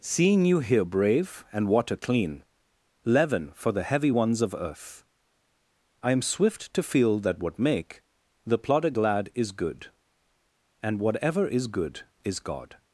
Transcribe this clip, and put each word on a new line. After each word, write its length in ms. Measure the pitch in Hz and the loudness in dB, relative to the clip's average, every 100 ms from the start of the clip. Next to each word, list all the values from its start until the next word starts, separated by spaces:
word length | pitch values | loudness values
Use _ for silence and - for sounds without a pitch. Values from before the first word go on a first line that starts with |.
Seeing 420 | - - 180 202 | -4 2 4 4
you 160 | 180 175 | 4 2
here 220 | 107 117 | 4 2
brave 600 | 87 95 101 127 185 - - | 2 2 4 2 0 -12 -8
and 140 | 104 104 | -2 2
water 280 | 110 120 | 2 2
clean, 480 | 101 - 123 87 71 _ _ _ _ _ _ | -6 0 0 0 -6 _ _ _ _ _ _
Leaven 460 | 117 127 160 104 76 | 2 2 2 0 -4
for 180 | - 117 | -4 -2
the 120 | 101 | -2
heavy 300 | 85 143 147 | -2 0 2
ones 320 | 117 113 113 | 2 2 0
of 120 | 110 | -2
earth, 500 | - 85 73 - - _ _ _ _ _ _ _ _ _ _ | -2 -8 -10 -18 -20 _ _ _ _ _ _ _ _ _ _
I 80 | 123 | -2
am 100 | 131 | 0
swift 500 | - - 214 - - - | -2 0 0 0 -6 -6
to 80 | |
feel 340 | - 143 117 107 | 0 2 4 2
that 220 | 98 87 | -2 -4
what 180 | 87 92 | -6 -2
make 460 | 139 110 - - _ _ _ _ - | -2 -2 -6 -18 _ _ _ _ -2
The 140 | 113 | -2
plodder 320 | - 147 160 | 2 0 2
glad 400 | 120 107 104 101 | 0 0 0 -4
is 180 | - 110 | -4 -6
good; 340 | 95 85 65 - _ _ _ _ _ _ _ _ _ | -4 -6 -6 -18 _ _ _ _ _ _ _ _ _
and 160 | 110 104 | -6 -2
Whatever 480 | 107 107 156 170 185 | -2 0 -2 -2 -2
is 200 | 123 123 | -2 -2
good 340 | 101 78 - - _ | -4 -6 -8 -20 _
is 160 | 104 92 | -8 -6
God. 340 | - 71 60 - _ | -8 -10 -10 -20 _